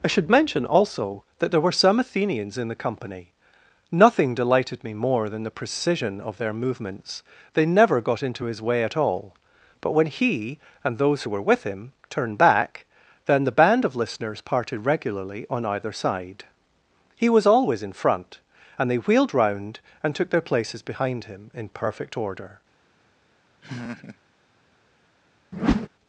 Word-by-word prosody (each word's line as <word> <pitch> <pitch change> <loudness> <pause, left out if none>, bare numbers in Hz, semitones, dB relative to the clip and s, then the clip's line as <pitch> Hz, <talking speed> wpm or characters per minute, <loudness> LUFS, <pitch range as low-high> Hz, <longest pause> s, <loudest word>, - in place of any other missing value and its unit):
I - - +2
should 195 +5 +1
mention 290 +5 +4
also 170 - +1 0.2
that 170 - -1
there 160 -3 +4
were 180 - +2
some 190 +6 +5
Athenians 195 - -2
in 120 -2 -4
the 115 - -7
company. 95 -7 -8 0.6
Nothing 180 - +6
delighted 125 +1 +1
me 110 - -9
more 115 0 -1
than 110 +1 -8
the 110 - -9
precision 125 - -3
of 110 +1 -10
their 110 -2 -4
movements: 115 -4 -6 0.3
they 160 -1 +3
never 195 - +5
got 115 - -2
into 125 -2 -5
his 115 -2 -6
way 120 +1 0
at 110 +8 -3
all; 100 - -1 0.5
but - - -2
when 155 +1 +4
he 150 - -2 0.3
and 130 -5 -2
those 145 0 +1
who - - -6
were 100 -1 -4
with - - +3
him 105 +4 -8 0.2
turned 110 -4 -4
back, - - +4 0.4
then 140 -1 +4
the 130 +3 -3
band 220 +10 +7
of 200 - -2
listeners 110 -2 -5
parted 120 -4 -4
regularly 105 -10 -3
on 120 -2 -3
either 100 +1 -4
side; 95 0 -5 0.7
he 235 - +2
was 225 -2 +5
always 215 - +5
in 100 -2 -9
front, 90 -1 -2 0.4
and 135 -2 0
they 125 - +1
wheeled 245 - +3
round 105 0 0 0.2
and 155 -1 -1
took 180 - -2
their 170 -1 +1
places 115 -3 -3
behind 130 -4 -5
him 105 +1 -17
in 115 -5 -11
perfect - - -7
order. - - -8
120 Hz, 160 wpm, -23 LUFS, 105-160 Hz, 0.7 s, band